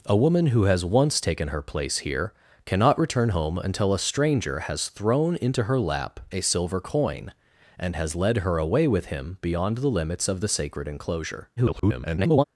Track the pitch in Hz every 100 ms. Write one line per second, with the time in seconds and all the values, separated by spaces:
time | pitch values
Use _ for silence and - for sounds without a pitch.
0 | - 104 147 175 165 117 98 92 87 117
1 | 139 - - 80 80 76 - 80 71 -
2 | 76 67 87 _ _ _ - 95 127 -
3 | 165 127 117 90 78 87 95 92 98 98
4 | - - 151 139 - 69 - 78 - -
5 | 104 131 160 175 123 131 107 131 90 71
6 | 67 - - 95 - 90 87 92 - 151
7 | 120 64 - - _ _ _ - 90 80
8 | 80 85 98 117 90 82 80 120 160 95
9 | - 71 67 95 87 85 95 113 139 101
10 | 80 87 - 92 104 - 73 73 73 73
11 | - 85 78 - - - 120 - 98 64
12 | 62 82 95 147 147